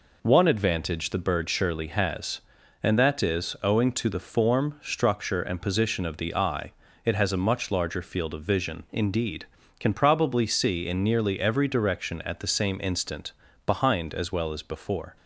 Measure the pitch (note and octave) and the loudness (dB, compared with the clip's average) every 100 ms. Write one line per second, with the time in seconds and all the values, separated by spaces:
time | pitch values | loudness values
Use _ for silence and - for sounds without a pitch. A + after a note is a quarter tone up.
0 | _ _ A2+ D3 F3+ A2+ G2 E2 D#2 E2+ | _ _ 4 6 6 4 2 0 -2 -4
1 | - F#2+ F2+ F2 D#2+ - F#2 D#2+ D#2+ G#2 | -2 -2 0 0 -2 -2 0 -2 -4 -2
2 | F2+ - - - - - - _ - A2 | -2 -2 -8 -10 -14 -20 -20 _ 2 4
3 | C3+ C#3 F2 E2 - - G2+ G#2+ B2 B2 | 4 2 0 0 -4 -2 2 4 2 0
4 | A2 F#2 - - A2+ B2+ D3 D3 - - | -2 -2 -2 0 2 2 -2 -6 -10 0
5 | A#2 G2+ - F#2 - F#2 G2+ F#2+ A2 - | 2 2 -2 -4 -2 -4 -2 0 0 0
6 | F2 D2+ E2+ F2+ F#2+ D2+ - _ - - | -4 -4 -4 0 0 -2 -8 _ -20 -4
7 | - G2+ G2 F#2+ G2 A#2+ - F#2+ E2+ F2+ | -2 2 2 2 2 0 0 0 0 -4
8 | - F#2 D#2+ D#2 E2+ G2 F2 D#2+ - A2+ | -6 -4 -4 -6 0 0 0 -10 -8 -2
9 | G#2 G#2 A#2 D2+ - _ - _ A#2 G2 | 0 0 -2 -6 -14 _ -20 _ -2 2
10 | C#3+ D#3 D#3 A#2+ A2+ - A#2+ F2 E2+ F#2 | 4 4 2 2 0 0 0 0 -2 0
11 | G2+ A#2 G#2 G2 G#2 A#2+ C#3+ B2 G#2 F2+ | 2 2 0 0 0 0 0 2 0 0
12 | - E2 - F2 G2+ - G2+ F#2+ F#2+ F2 | -4 -6 -6 -6 -4 0 0 0 -2 -2
13 | - D#2 - _ - _ - G2+ C3 G2 | -4 -8 -10 _ -20 _ -2 2 2 2
14 | D#2+ E2+ F2 F2 D#2+ D2+ - D#2 - F#2 | -2 -4 -4 -2 -2 -6 -8 -10 -4 -6
15 | D#2+ - | -6 -16